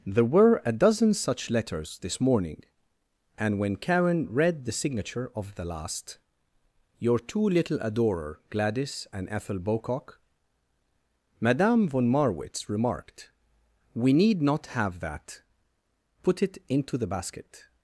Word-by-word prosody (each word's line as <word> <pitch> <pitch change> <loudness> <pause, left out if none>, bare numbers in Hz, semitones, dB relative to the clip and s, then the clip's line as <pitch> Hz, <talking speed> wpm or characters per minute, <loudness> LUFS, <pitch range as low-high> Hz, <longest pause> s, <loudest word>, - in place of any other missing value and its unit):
There 110 +5 +3
were 215 - +7
a 120 - +2
dozen 215 - +5
such 145 - -2
letters 90 -9 -3
this 95 - -5
morning 115 - +1 0.7
and 105 -2 -1
when 100 -1 -1
Karen 175 - +1
read 150 +3 +1
the 110 - -4
signature 120 - -4
of 100 -2 -8
the 90 - -10
last: 85 -2 -8 0.8
"Your 120 +1 +2
two 215 - -1
little 170 -5 +1
adorer 110 -9 -1
Gladys 110 +7 -3
and 95 -2 -8
Ethel 105 -1 -6
Bocock," 115 +8 -4 1.2
Madame 195 - +4
von 130 -6 +1
Marwitz 135 0 0
remarked: 110 +3 -4 0.6
"We 130 +3 +3
need 185 +5 +5
not 145 +1 +1
have 100 -7 -3
that. - - -10 0.8
Put 185 +1 +1
it 195 0 -1
into 140 +1 -1
the 110 - -3
basket." 95 -3 -9
120 Hz, 130 wpm, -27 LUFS, 105-160 Hz, 1.2 s, were